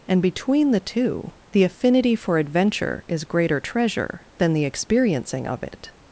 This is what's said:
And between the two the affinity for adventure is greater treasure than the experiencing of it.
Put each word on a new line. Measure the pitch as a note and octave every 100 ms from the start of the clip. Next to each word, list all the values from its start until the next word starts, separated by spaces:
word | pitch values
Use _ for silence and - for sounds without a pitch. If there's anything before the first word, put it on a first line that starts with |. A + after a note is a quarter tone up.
| -
And | F#3
between | F3+ F3 - C#4+ D4
the | G#3+
two | - A#3 B3 - - - -
the | G3+
affinity | F3+ - B3 B3+ B3
for | A3+ - E3
adventure | D3 D#3+ G3+ - - - -
is | E3
greater | D#3+ E3+ E3 C#3+
treasure | - A#3 A#3 - - - - -
than | E3+
the | D#3
experiencing | C#3+ - - A#3 B3 C#3 A#2 C3 B2
of | B2+
it. | - - - - -